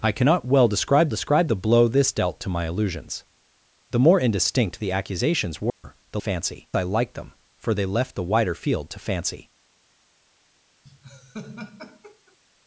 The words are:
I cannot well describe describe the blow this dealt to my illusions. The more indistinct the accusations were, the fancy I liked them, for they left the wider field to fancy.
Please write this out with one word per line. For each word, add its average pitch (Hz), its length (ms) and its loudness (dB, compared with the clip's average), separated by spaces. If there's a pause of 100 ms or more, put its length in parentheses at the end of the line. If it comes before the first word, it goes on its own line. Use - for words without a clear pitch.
I 113 80 2
cannot 139 340 2
well 131 220 4
describe 139 440 2
describe 147 420 0
the 110 80 0
blow 113 320 4
this 131 240 2
dealt 90 280 -2
to - 80 -6
my 85 160 -2
illusions. 87 600 -4 (680)
The 120 80 0
more 160 220 6
indistinct 110 580 0
the 92 140 -2
accusations 95 680 -2
were, - 360 -6 (160)
the 107 80 -4
fancy 90 580 -6
I 98 60 2
liked 104 320 -2
them, - 180 -12 (240)
for - 180 -2
they 98 120 0
left 107 300 -2
the 92 80 -4
wider 98 300 2
field 78 360 -4
to - 100 -12
fancy. - 480 -6 (3250)